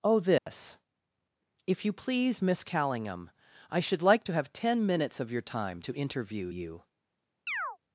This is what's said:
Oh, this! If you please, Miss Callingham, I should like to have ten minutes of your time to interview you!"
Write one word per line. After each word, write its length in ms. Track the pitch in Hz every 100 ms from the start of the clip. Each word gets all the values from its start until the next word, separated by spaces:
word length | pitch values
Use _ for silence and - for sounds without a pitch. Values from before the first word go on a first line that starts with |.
Oh, 160 | 202 220
this! 580 | 175 165 - - - - _ _ _ _ _ _ _ _ -
If 180 | 185
you 80 | 208
please, 480 | - - 254 254 220
Miss 220 | 185 180
Callingham, 680 | - 170 143 120 107 90 87 _ _ - -
I 100 | 175
should 220 | - 175
like 240 | 180 226
to 100 | -
have 200 | 165 139
ten 340 | - 233 240 208
minutes 320 | 175 143 -
of 120 | 117
your 100 | 120
time 420 | - 117 98 87
to 140 | 87
interview 540 | 131 139 135 104 107 90
you!" 360 | 90 82 80 _ _ _ _ _ _ - 960 605 403 _